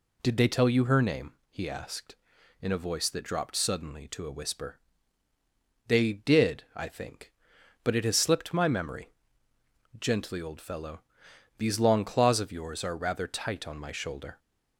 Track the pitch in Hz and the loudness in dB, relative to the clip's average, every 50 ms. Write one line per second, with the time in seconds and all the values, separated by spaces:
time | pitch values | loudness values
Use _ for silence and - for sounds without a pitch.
0 | _ _ _ _ - 127 117 110 117 120 - - 123 123 120 127 123 120 135 135 | _ _ _ _ -2 0 4 4 2 4 4 4 4 4 4 2 4 4 4 4
1 | 123 104 73 65 67 73 _ _ _ _ _ - 92 76 65 - - - - - | 4 2 0 -4 -8 -12 _ _ _ _ _ -8 -6 -6 -6 -8 -8 -10 -10 -12
2 | _ - - _ _ _ _ _ _ _ _ _ - 95 95 87 85 87 85 78 | _ -14 -20 _ _ _ _ _ _ _ _ _ -2 -2 -2 -2 -2 -4 -4 -2
3 | - - - 87 71 - 90 80 69 - - - - - 98 85 82 78 71 73 | -4 -4 -4 -6 -6 -4 -4 -4 -4 -4 -4 -2 -2 0 -2 -4 -6 -10 -12 -12
4 | 69 - - - 87 76 71 73 71 - - - 71 69 - _ _ _ _ _ | -12 -12 -10 -10 -8 -8 -8 -8 -6 -8 -6 -6 -8 -12 -12 _ _ _ _ _
5 | _ _ _ _ _ _ _ _ _ _ _ _ _ _ _ _ _ - 120 117 | _ _ _ _ _ _ _ _ _ _ _ _ _ _ _ _ _ 4 4 4
6 | 117 113 104 101 _ 135 147 160 123 87 - - - _ _ - - - - - | 4 2 0 -2 _ 6 8 8 8 6 2 -6 -14 _ _ -10 -10 -10 -8 -12
7 | - - - _ - _ _ _ _ _ _ _ - _ _ _ _ 123 110 117 | -12 -12 -12 _ -20 _ _ _ _ _ _ _ -20 _ _ _ _ 0 0 2
8 | 110 113 101 - - - 165 160 - - - 175 175 160 123 95 85 73 64 - | 0 2 2 2 4 4 2 2 2 -4 0 2 2 2 2 0 -2 -4 -8 -12
9 | - - _ _ _ _ _ _ _ _ _ _ _ _ _ _ _ _ - 113 | -12 -16 _ _ _ _ _ _ _ _ _ _ _ _ _ _ _ _ -16 -6
10 | - - 117 104 92 - 95 90 82 80 78 78 - - 92 80 78 78 78 - | -2 0 0 0 -2 -6 -8 -6 -6 -8 -10 -12 -10 -10 -8 -8 -8 -10 -10 -12
11 | _ _ _ _ - - - - _ _ _ - 110 110 101 107 113 113 110 107 | _ _ _ _ -20 -20 -20 -20 _ _ _ -2 -2 -2 2 4 6 6 6 6
12 | 98 - - 127 120 123 120 107 104 90 87 82 80 80 80 - - 90 85 82 | 2 0 2 4 4 6 4 2 -2 -6 -8 -10 -10 -10 -8 -6 -6 -6 -4 -2
13 | 87 90 92 87 90 - - - - - 104 85 - 82 76 76 73 71 73 - | -2 -4 -2 -2 -4 -6 -6 -6 -4 -6 -6 -6 -8 -12 -10 -10 -10 -10 -8 -8
14 | - 82 69 69 71 71 - _ _ _ _ _ _ _ _ | -6 -8 -8 -8 -12 -14 -14 _ _ _ _ _ _ _ _